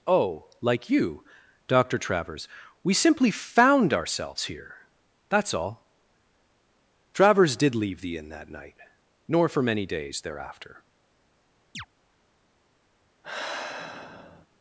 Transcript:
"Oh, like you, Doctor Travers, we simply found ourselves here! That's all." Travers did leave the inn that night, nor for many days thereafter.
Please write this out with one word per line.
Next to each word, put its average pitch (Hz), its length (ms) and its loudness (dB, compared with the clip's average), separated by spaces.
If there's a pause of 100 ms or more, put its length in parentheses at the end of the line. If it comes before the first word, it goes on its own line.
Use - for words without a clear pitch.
"Oh, 107 420 0 (120)
like 120 280 0
you, 113 360 -2 (420)
Doctor 127 300 4
Travers, 82 500 -4 (360)
we 185 100 0
simply 262 380 4
found 240 640 4
ourselves 80 520 -4
here! - 300 -12 (540)
That's 202 240 0
all." 95 420 -8 (1160)
Travers 190 440 6
did 143 180 2
leave 101 260 -4
the 85 160 -6
inn 76 120 -12
that 78 200 -16
night, 76 280 -18 (500)
nor 165 220 2
for 147 120 0
many 110 240 0
days 76 360 -8
thereafter. - 600 -12 (3750)